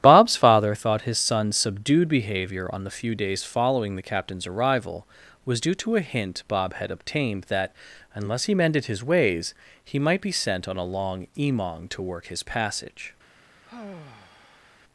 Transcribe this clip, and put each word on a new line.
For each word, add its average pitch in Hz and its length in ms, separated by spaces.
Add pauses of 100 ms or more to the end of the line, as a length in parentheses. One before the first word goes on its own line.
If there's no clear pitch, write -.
Bob's 180 340
father 107 380
thought 107 300
his 117 160
son's 107 360
subdued 139 540
behavior 95 640
on 98 120
the 98 40
few 113 240
days 98 300
following 120 520
the 92 60
captain's 95 460
arrival 104 580 (400)
was 120 160
due 170 140
to 226 200
a 208 60
hint 104 460
Bob 95 280
had - 140
obtained, 113 600
that, 95 220 (440)
unless 104 300
he 208 100
mended 160 300
his 101 180
ways, 120 500 (300)
he - 160
might 160 220
be 202 100
sent 92 360
on 95 100
a 90 80
long 95 420 (100)
emong 95 520
to - 120
work 90 260
his 87 140
passage. - 720 (1800)